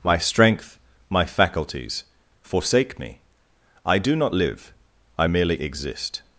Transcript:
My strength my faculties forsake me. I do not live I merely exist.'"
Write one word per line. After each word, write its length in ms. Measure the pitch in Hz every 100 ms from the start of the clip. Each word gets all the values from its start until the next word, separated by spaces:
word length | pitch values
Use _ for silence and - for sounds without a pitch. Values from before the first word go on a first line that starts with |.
My 140 | 87 85
strength 600 | - - 110 104 - - _ _ _
my 160 | 92
faculties 800 | 85 - 92 82 73 69 57 - - _ _ _
forsake 560 | - 92 - 123 135 -
me. 220 | 60 - _ _ _ _ _ _
I 140 | - 95
do 160 | 110
not 180 | 156 143
live 420 | 90 80 50 - - _ _ _ -
I 100 | 82
merely 320 | 87 85 80
exist.'" 640 | 73 65 71 - - - _